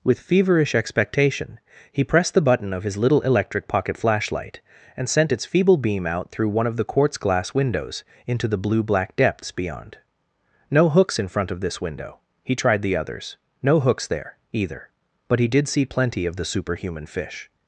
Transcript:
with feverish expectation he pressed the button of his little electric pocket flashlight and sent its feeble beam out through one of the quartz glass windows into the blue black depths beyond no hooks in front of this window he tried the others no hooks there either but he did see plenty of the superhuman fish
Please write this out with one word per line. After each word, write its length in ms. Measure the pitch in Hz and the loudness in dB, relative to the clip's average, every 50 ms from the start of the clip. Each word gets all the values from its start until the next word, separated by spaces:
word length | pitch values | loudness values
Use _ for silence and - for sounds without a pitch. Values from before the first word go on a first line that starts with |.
| _ | _
with 160 | 127 123 - | 0 0 0
feverish 540 | - - 175 190 190 190 180 165 151 - - | 0 2 2 4 4 4 4 2 2 2 0
expectation 840 | 117 - - - 117 104 - - 143 143 143 - - - - 107 - _ _ _ - - _ | -2 -2 0 -2 -2 -2 0 2 2 2 2 0 -4 -10 -10 -12 -20 _ _ _ -20 -20 _
he 120 | _ 139 139 | _ -2 0
pressed 300 | - - 160 180 - - | 2 2 2 2 4 0
the 80 | 190 | 2
button 320 | 156 131 123 - 104 98 95 | 4 4 2 2 0 -6 -6
of 100 | 92 101 | -4 -4
his 140 | 107 95 | -6 -2
little 240 | 98 113 127 147 139 | 0 2 4 2 2
electric 460 | - 135 127 104 98 _ - 101 - | 2 2 2 2 0 _ -4 -6 -4
pocket 300 | - - 101 92 - 90 | -2 -2 -2 -2 -2 -6
flashlight 640 | - - 113 107 107 - - 85 69 - - - - _ _ - - - - _ | -2 0 0 0 0 -2 -4 -6 -6 -8 -10 -16 -20 _ _ -20 -20 -20 -18 _
and 100 | - 131 | -8 -6
sent 260 | 123 - 156 160 151 | 0 2 0 2 2
its 140 | 131 107 - | 0 -2 -2
feeble 320 | - - 180 190 190 185 | -2 0 2 4 4 4
beam 300 | 147 120 110 101 95 90 | 4 4 -2 -2 -2 -2
out 240 | 82 85 90 - - | -2 -4 -4 -6 -8
through 180 | - - 110 107 | -4 -2 -2 0
one 180 | 101 110 117 | 0 0 0
of 100 | 120 113 | 0 -2
the 80 | 117 107 | -2 -4
quartz 320 | - - 139 143 147 - | 0 2 2 2 2 -2
glass 360 | - - 101 92 90 92 - - | -2 0 0 0 0 -2 -2 -2
windows 500 | 135 139 127 98 80 67 62 - - - _ _ _ _ | -2 0 0 -2 -4 -6 -8 -12 -14 -14 _ _ _ _
into 220 | - 123 117 - | -6 -4 -2 0
the 100 | 110 107 | -2 -2
blue 260 | 92 98 104 110 113 107 | -2 0 0 0 0 2
black 320 | 107 104 95 92 - _ | 2 0 0 0 -2 _
depths 340 | - 135 117 - - - - | 2 2 2 2 -2 -14 -10
beyond 460 | - - 92 85 71 57 55 - - - _ _ _ _ _ _ _ _ _ _ _ _ _ _ | -8 -6 -6 -6 -6 -10 -14 -18 -20 -20 _ _ _ _ _ _ _ _ _ _ _ _ _ _
no 180 | 139 147 170 165 | 4 4 4 6
hooks 300 | 139 180 190 - - - | 6 4 4 4 0 -4
in 80 | 101 | -4
front 240 | 92 - 107 98 92 | -2 -2 -2 -2 -2
of 100 | 95 90 | -4 -4
this 200 | 98 87 - - | -4 -4 -4 -4
window 380 | 95 82 76 65 67 - - _ _ _ _ _ _ | -6 -6 -6 -8 -10 -12 -14 _ _ _ _ _ _
he 120 | - 127 | -4 -4
tried 260 | - - 127 110 101 | 0 2 2 2 2
the 160 | 104 98 92 | 2 0 0
others 400 | 80 78 67 58 - - - - _ _ _ _ _ | -2 -2 -6 -8 -10 -12 -14 -16 _ _ _ _ _
no 180 | - 131 156 160 | 2 2 2 4
hooks 280 | 123 127 110 - - | 4 2 0 0 -2
there 300 | - - 73 - - - _ _ _ - | -6 -6 -6 -6 -12 -20 _ _ _ -2
either 360 | 113 98 80 - 65 - _ _ _ _ _ _ _ _ | -2 -2 -2 -4 -14 -14 _ _ _ _ _ _ _ _
but 120 | _ 123 117 | _ 2 2
he 80 | 120 | 2
did 200 | 117 123 143 151 | 2 2 2 2
see 180 | - - 151 135 | 2 -2 -2 -2
plenty 400 | - - 131 131 120 - 98 87 | 0 0 -2 -2 0 -2 -2 -4
of 120 | 85 82 | -4 -4
the 80 | 92 85 | -4 -8
superhuman 600 | - - 101 87 - 87 - - 92 82 78 76 | -4 -4 -4 -4 -4 -6 -6 -6 -8 -8 -8 -12
fish 460 | - - 92 78 - - - - _ _ _ _ | -8 -8 -8 -8 -8 -12 -16 -16 _ _ _ _